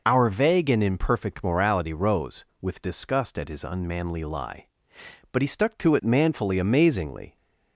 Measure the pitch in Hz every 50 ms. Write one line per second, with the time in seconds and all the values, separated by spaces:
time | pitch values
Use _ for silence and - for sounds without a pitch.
0 | _ 113 123 127 123 113 95 104 139 160 180 185 160 139 123 110 104 98 95 90
1 | - - 120 - - 104 - - - 92 85 90 98 107 104 92 82 80 78 76
2 | 92 107 104 87 71 62 - - - _ _ _ - 92 - - - 90 85 -
3 | - - 135 135 127 - - 87 73 76 78 71 - - 87 92 90 87 87 87
4 | 87 85 85 82 80 76 78 71 64 53 50 - - _ _ _ _ _ _ -
5 | - - - _ _ _ - 123 139 143 - - 208 226 _ - - 165 151 120
6 | - 113 120 139 156 160 - - 107 98 95 92 90 101 120 143 170 170 135 98
7 | 80 71 60 50 50 - _ _ _ _ _ _ _ _ _